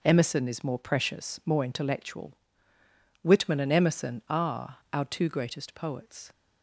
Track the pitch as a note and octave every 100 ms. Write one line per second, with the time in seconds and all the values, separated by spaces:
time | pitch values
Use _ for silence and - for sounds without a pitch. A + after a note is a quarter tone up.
0 | - E3+ D#3+ D3 B2 A#2 C#3+ B2 - C#3
1 | - - - - - D#3 B2+ - C#3 C#3
2 | - - - _ _ _ _ _ _ _
3 | _ _ E3 G3+ - C#3+ C#3 D#3+ F3 -
4 | C3 A#2+ - D#3 E3+ A#2 B2 - _ D3
5 | C#3 - E3+ D3 A#2+ - - - D#3+ C3+
6 | A3+ - - _ _ _